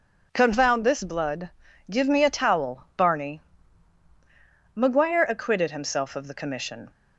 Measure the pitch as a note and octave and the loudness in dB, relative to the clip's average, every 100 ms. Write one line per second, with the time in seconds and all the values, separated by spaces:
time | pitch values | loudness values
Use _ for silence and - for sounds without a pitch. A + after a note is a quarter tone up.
0 | _ _ _ - B3 G#3+ B3+ A#3+ A3 C#4+ | _ _ _ 2 2 4 2 4 2 0
1 | F3+ E3 D3+ D#3 F3 - - - - G#3 | -4 -4 -4 -4 -10 -16 -20 -20 -6 -2
2 | C#4 C#4+ D4 - B3 F3 C3 B2+ - - | 2 4 2 2 2 2 0 -8 -14 2
3 | F3+ D#3 C#3+ D#3 _ _ _ _ _ _ | 2 2 -4 -12 _ _ _ _ _ _
4 | _ _ _ _ _ _ _ - B3+ B3+ | _ _ _ _ _ _ _ 0 2 4
5 | E4 E4+ E4 A3+ - G#3 D#3+ D3+ C#3+ D3 | 2 2 0 -2 -2 0 0 -4 -4 -4
6 | C3+ C#3+ C#3 C#3 D3 B2+ - A2+ B2 _ | -4 -8 -12 -10 -8 -6 -8 -12 -18 _
7 | _ | _